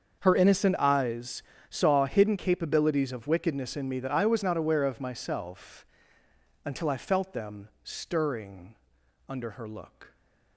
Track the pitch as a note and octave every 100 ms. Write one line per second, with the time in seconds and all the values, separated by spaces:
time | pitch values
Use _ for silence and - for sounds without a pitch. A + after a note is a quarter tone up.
0 | _ _ F#3+ F#3 F#3 G3 G3 F3+ C#3+ C#3+
1 | B2 A#2 B2 - _ - _ - E3 C#3+
2 | C#3 G3 G3 G#3 F#3 F3 D#3+ D#3 D3+ C#3+
3 | C3 B2+ B2 E3 - C#3 B2+ D3+ C3+ B2+
4 | B2+ D3 G#3+ A3+ F#3+ E3+ D#3 D#3 C#3 B2+
5 | B2+ A#2+ - C3+ F2+ F#2+ - - _ _
6 | _ _ _ _ _ _ D3 C3 D#3+ C3+
7 | - F#3+ F#3 B2 G#2+ G#2 G#2 _ - -
8 | - E3 D3+ A#2+ G2 F#2+ F2+ A2 _ _
9 | _ _ - C3+ A2+ G2+ A2 G#2+ - _
10 | - _ _ _ _